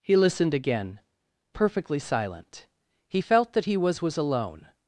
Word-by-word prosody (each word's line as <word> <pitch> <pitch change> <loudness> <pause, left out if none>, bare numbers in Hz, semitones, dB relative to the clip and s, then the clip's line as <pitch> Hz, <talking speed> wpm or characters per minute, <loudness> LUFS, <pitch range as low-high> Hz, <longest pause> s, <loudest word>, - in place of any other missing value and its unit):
He 195 - +4
listened 180 -4 +4
again: 115 -8 -3 0.5
perfectly 195 -8 0
silent. 100 - -6 0.4
He 190 - -1
felt 230 +4 +4
that 220 -2 0
he 205 -1 0
was 180 -2 0
was 165 -2 -2
alone. 115 - -3
160 Hz, 150 wpm, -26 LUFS, 120-195 Hz, 0.5 s, He